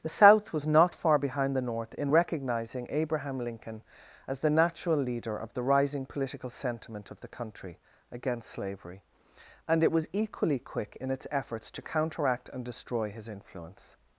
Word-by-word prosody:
The 160 - -2
South 205 +4 +8
was 150 -2 -2
not 160 +3 +6
far 155 -3 +3
behind 135 0 -1
the 130 -1 -1
North 115 -1 -5
in 145 0 -2
recognizing 130 -7 +1
Abraham 150 -3 -2
Lincoln 115 -2 -8 0.4
as 135 0 -5
the 155 - +3
natural 165 +1 +3
leader 120 -5 -3
of 115 +1 -9
the 125 - -4
rising 140 +1 +2
political 130 -2 -5
sentiment 115 -5 -6
of - - -19
the - - -12
country 105 -7 -10 0.3
against 120 -1 -4
slavery, 95 -1 -8 0.6
and 165 0 +4
it - - +4
was 160 -1 +1
equally 200 - 0
quick 105 - -7
in 130 +1 -4
its 130 - -5
efforts 120 -6 -3
to - - -3
counteract 155 -5 -1
and 125 -1 -8
destroy 115 -2 -3
his 110 0 -10
influence. 95 -5 -12
130 Hz, 170 wpm, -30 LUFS, 115-155 Hz, 0.6 s, South